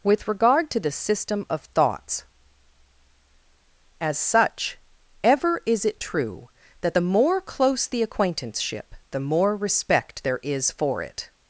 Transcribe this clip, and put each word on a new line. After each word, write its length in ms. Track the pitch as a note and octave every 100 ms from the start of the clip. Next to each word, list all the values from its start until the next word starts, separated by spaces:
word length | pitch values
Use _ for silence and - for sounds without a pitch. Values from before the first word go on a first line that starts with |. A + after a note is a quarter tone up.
With 240 | G3+ G#3 -
regard 440 | G3+ A3+ C#4+ D#4
to 80 | A3+
the 120 | D#3+
system 540 | - - G#3+ - G3+ G3
of 120 | D#3
thoughts, 640 | - - C3+ F2+ - - - _ _ _ _ _ _ _ _ _ _ _ _ _ _ _ _ _
as 180 | D#3+ D3+
such, 640 | - A3+ A3 - - - _ _ _ -
ever 380 | A3 C#4 E4+ E4+
is 200 | - A3
it 160 | A3 -
true, 500 | - E3+ A2+ F2+ B2 _ - _
that 140 | F3
the 80 | E3+
more 400 | F3 G3 D4 F#4
close 460 | - - C4 C4 -
the 140 | A#3+
acquaintanceship 920 | A3 - F#3+ E3 A#2+ - - - - - _
the 80 | C3+
more 360 | C#3 D#3+ G3+ G#3
respect 680 | G3+ - - D#3 - -
there 160 | C#3 B2+
is 280 | C#3+ C#3 B2+
for 320 | - D3 G#2
it. 280 | D2+ - - _